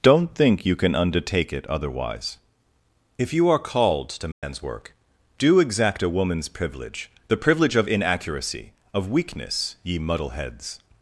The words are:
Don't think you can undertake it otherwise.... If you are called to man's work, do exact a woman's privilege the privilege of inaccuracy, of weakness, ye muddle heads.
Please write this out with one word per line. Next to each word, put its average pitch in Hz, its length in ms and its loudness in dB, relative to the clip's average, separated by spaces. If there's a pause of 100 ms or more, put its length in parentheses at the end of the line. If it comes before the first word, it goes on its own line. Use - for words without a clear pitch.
Don't 160 300 6
think 123 320 4
you 90 100 4
can 87 200 2
undertake 87 580 0
it 69 140 -8
otherwise.... 64 720 -6 (800)
If 127 160 -2
you 170 160 4
are 156 100 4
called 82 500 0
to - 180 -10
man's 71 340 -10
work, 58 320 -10 (440)
do 170 220 6
exact 110 420 0
a 92 60 0
woman's 87 400 -2
privilege 69 640 -10 (160)
the 110 80 2
privilege 156 400 2
of 110 120 2
inaccuracy, 85 880 -4 (220)
of 98 160 -4
weakness, - 720 -4
ye 87 160 -4
muddle 80 320 -2
heads. 65 500 -10 (220)